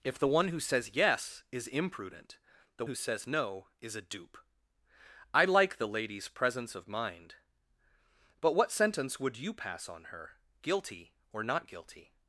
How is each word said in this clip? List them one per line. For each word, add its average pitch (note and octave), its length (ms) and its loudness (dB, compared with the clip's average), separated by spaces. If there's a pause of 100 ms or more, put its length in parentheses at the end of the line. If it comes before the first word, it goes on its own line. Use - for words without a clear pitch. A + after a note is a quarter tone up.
If C3 140 -2
the C#3+ 100 4
one D#3+ 200 6
who E3 120 -2
says A#2 360 0
yes D#3 560 2
is B2 160 -6
imprudent, - 720 -6 (380)
the A#2+ 80 -4
who A#2+ 100 -4
says A2+ 320 -4
no A#2 420 -4 (120)
is A2 160 -10
a G#2+ 60 -6
dupe. F#2 360 -14 (960)
I E3+ 120 8
like F#3+ 320 6
the A2 100 0
lady's G#2 400 -4
presence B2 480 -2
of F2+ 120 -10
mind." F#2+ 480 -6 (1040)
"But D#3+ 140 6
what - 160 6
sentence F3 480 2
would C3 180 -2
you E3+ 160 -6
pass - 340 -8
on E2+ 180 -14
her. - 320 -14 (240)
Guilty C#3 520 -2 (180)
or G#2+ 120 -4
not C3+ 220 0
guilty?" - 460 -16 (160)